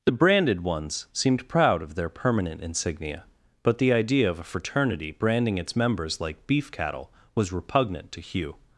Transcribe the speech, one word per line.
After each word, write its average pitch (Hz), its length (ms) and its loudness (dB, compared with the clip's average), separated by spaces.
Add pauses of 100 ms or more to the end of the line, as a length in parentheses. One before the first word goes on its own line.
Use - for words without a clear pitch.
The 123 140 2
branded 165 400 4
ones 78 520 -4
seemed 131 340 0
proud 117 360 4
of 78 100 -12
their 85 160 -2
permanent 90 520 0
insignia, 80 640 -6 (360)
but 117 160 2
the 127 160 4
idea 117 340 4
of 85 120 0
a 85 100 -12
fraternity 95 640 -2
branding 110 480 0
its 85 180 -6
members 104 460 -2
like 78 260 -8
beef 143 240 0
cattle 71 400 -8 (240)
was 101 160 0
repugnant 92 640 -4
to - 80 -14
Hugh. 78 340 -6 (220)